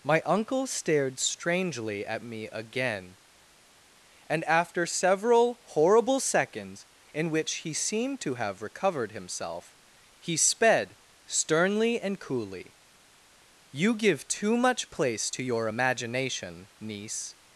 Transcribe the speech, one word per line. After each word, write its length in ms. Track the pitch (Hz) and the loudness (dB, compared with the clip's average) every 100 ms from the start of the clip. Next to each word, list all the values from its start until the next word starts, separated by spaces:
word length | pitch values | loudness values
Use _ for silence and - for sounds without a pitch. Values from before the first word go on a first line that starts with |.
My 180 | 139 156 | 4 2
uncle 460 | - 190 220 262 262 | 4 0 2 -2 -2
stared 520 | - - 151 135 131 | -4 2 2 2 -2
strangely 840 | - - 170 175 185 120 110 101 | -4 -2 -2 0 -2 -4 -4 -4
at 180 | - 110 | -4 -6
me 240 | 120 110 110 | -8 -10 -8
again; 680 | - 113 123 127 101 92 92 _ _ _ _ _ _ _ _ _ - - | -10 -6 -2 -2 -2 -8 -20 _ _ _ _ _ _ _ _ _ -20 -4
and 160 | 156 | -4
after 420 | 151 165 175 - 170 | 2 2 2 -2 -2
several 760 | - 180 196 226 233 240 240 | 2 2 2 4 4 4 0
horrible 560 | - - 160 220 226 269 | -4 2 6 6 4 0
seconds, 680 | - 180 135 107 95 98 - _ - | 2 0 0 -6 -10 -14 -20 _ -10
in 180 | - 165 | -4 0
which 240 | 156 156 - | 0 -2 -6
he 160 | 165 | -6
seemed 480 | 147 - 214 262 277 | -4 -4 -2 -4 -4
to 140 | - 123 | -6 -4
have 260 | 107 95 | -4 -6
recovered 500 | 107 - 190 160 107 | -12 -2 -2 0 -6
himself, 640 | 107 90 - 87 85 - - _ _ _ _ | -8 -10 -8 -8 -8 -12 -20 _ _ _ _
he 180 | - 160 | -4 2
sped, 580 | - - 226 160 98 - _ _ - | 2 4 4 4 0 -10 _ _ -6
sternly 760 | - - 160 185 208 226 233 | -4 2 4 4 4 2 0
and 200 | 196 196 | -4 -6
coolly 560 | - 131 101 92 - _ _ _ _ _ _ _ _ _ _ | -4 -4 -4 -12 -16 _ _ _ _ _ _ _ _ _ _
'You 240 | 135 202 220 | 0 2 4
give 320 | 220 143 - | 2 2 -2
too 300 | - 208 233 | -4 0 2
much 320 | 254 247 - | 2 0 -6
place 420 | - 143 110 - | -2 0 0 -4
to 120 | - | -4
your 260 | 127 113 110 | -2 0 0
imagination, 1000 | 110 127 123 120 123 131 - 95 85 92 _ | 0 0 0 -2 -2 -4 -6 -10 -12 -18 _
niece. 560 | 110 104 107 - - - _ | -10 -10 -8 -10 -10 -16 _